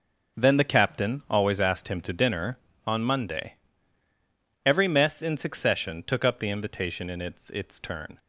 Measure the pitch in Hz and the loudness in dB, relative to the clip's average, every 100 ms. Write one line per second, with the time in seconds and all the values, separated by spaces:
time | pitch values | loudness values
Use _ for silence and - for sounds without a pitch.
0 | _ _ _ - 127 139 143 127 101 - | _ _ _ 4 4 6 4 4 4 2
1 | 104 139 - 107 101 98 95 90 - 92 | -2 -2 0 2 2 2 0 0 -4 -6
2 | 82 87 127 87 95 131 _ _ - 110 | -6 0 0 2 -4 -8 _ _ -4 -2
3 | 117 135 104 78 - _ _ _ _ _ | 0 -2 -4 -8 -8 _ _ _ _ _
4 | _ _ _ _ _ _ - 185 196 147 | _ _ _ _ _ _ 2 2 4 4
5 | 151 - 160 151 156 - 120 98 - 82 | 4 0 -4 -2 -2 0 0 0 -4 -8
6 | - 127 127 - 104 101 104 - 90 - | -4 0 0 0 -4 -4 -6 -6 -6 -4
7 | 90 87 87 - - - - - - 82 | -8 -6 -8 -10 -10 -8 -8 -10 -10 -10
8 | 76 - | -10 -16